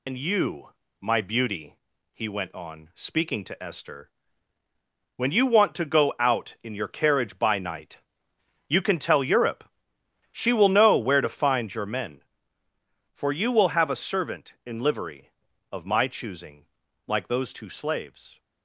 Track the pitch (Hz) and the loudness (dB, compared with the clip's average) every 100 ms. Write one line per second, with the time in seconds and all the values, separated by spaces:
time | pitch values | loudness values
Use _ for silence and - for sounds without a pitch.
0 | - 131 151 202 131 73 65 _ _ _ | -8 -6 -2 0 0 -4 -14 _ _ _
1 | 101 113 92 113 123 87 73 _ _ _ | 0 0 0 -2 0 -4 -10 _ _ _
2 | _ _ 110 101 92 95 85 80 78 - | _ _ -6 -4 -6 -8 -12 -12 -18 -12
3 | - 160 160 117 92 - 90 - - 71 | -4 -4 -2 -6 -8 -10 -10 -12 -16 -16
4 | 73 _ _ _ _ _ _ _ _ _ | -18 _ _ _ _ _ _ _ _ _
5 | _ - 131 190 262 226 202 - 156 156 | _ -4 -2 2 4 6 4 0 2 4
6 | 143 - 123 110 - - 117 104 104 - | 4 2 0 0 -4 -16 -12 -6 -6 0
7 | 156 139 117 - 110 101 90 80 76 - | 2 2 -2 0 0 0 -2 -8 -14 -20
8 | _ _ _ _ _ _ _ 170 185 170 | _ _ _ _ _ _ _ 0 2 -2
9 | - 151 131 214 160 - - _ _ _ | 2 2 4 2 0 -4 -20 _ _ _
10 | _ _ _ - 226 240 202 196 220 160 | _ _ _ -4 0 6 6 8 6 6
11 | 113 139 120 - 143 127 113 113 101 127 | 4 2 2 0 0 0 -2 -6 -4 -6
12 | 98 71 _ _ _ _ _ _ _ _ | -8 -12 _ _ _ _ _ _ _ _
13 | _ _ 143 147 226 233 180 156 156 131 | _ _ -4 -2 2 4 4 4 0 0
14 | - 190 139 87 - _ - 113 135 123 | -2 -2 -4 -6 -12 _ -10 -2 -2 -2
15 | 87 71 _ _ _ _ _ 95 87 107 | -6 -10 _ _ _ _ _ -10 -2 0
16 | 131 - 113 85 82 73 _ _ _ _ | 0 -4 -10 -10 -14 -20 _ _ _ _
17 | - 107 92 123 131 - 104 - 151 143 | -4 -4 -2 -4 -4 -10 -14 -8 -6 -6
18 | 73 - - - _ _ | -8 -18 -20 -20 _ _